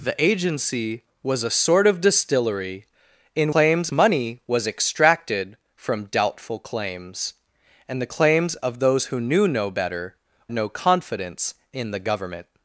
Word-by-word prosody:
The 285 +1 -2
agency 130 - 0 0.2
was 130 -2 -2
a 115 - -3
sort 175 - +5
of 205 -4 +4
distillery, 110 - +1 0.5
in 150 -1 +1
claims 160 +2 +4
money 125 - +2
was 120 -2 -1
extracted 135 - +2 0.2
from 105 -1 -5
doubtful 110 +2 -2
claims, 90 -5 -7 0.5
and 130 0 -6
the 125 - -6
claims 160 +2 +3
of 125 -1 -5
those 130 0 +2
who 130 - -5
knew 170 - +3
no 105 - -2
better, 90 +1 -5 0.4
no 110 -3 -3
confidence 110 - -1 0.2
in 120 -5 -7
the 100 - -5
government. 95 -4 -5
120 Hz, 140 wpm, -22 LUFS, 105-160 Hz, 0.5 s, sort